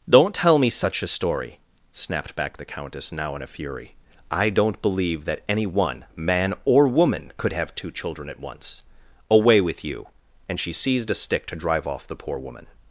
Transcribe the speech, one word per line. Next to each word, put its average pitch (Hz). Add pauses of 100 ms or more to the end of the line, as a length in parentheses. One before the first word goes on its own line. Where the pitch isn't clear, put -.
"Don't 165
tell 165
me 131
such -
a 92
story," 69 (340)
snapped -
back 71
the 73
Countess, 71
now 76
in 71
a 65
fury. 69 (380)
"I 101
don't 104
believe 90
that 78
any 107
one, 87 (100)
man 90 (120)
or 139
woman, 131
could 87
have 80
two -
children 76
at 65
once. - (460)
Away 110
with 85
you," 62 (420)
and 90
she -
seized 123
a 98
stick -
to -
drive 80
off 69
the 80
poor 71
woman. 65 (240)